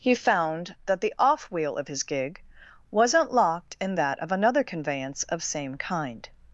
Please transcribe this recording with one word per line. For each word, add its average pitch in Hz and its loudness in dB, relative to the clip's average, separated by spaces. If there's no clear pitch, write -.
He 247 6
found 175 0
that 190 2
the - -2
off 294 2
wheel 156 -2
of 143 -6
his 139 -8
gig 139 -4
wasn't 247 4
locked 180 0
in 190 -2
that 143 2
of 165 -4
another 240 4
conveyance 143 -6
of 170 -4
same 139 -6
kind. 139 -6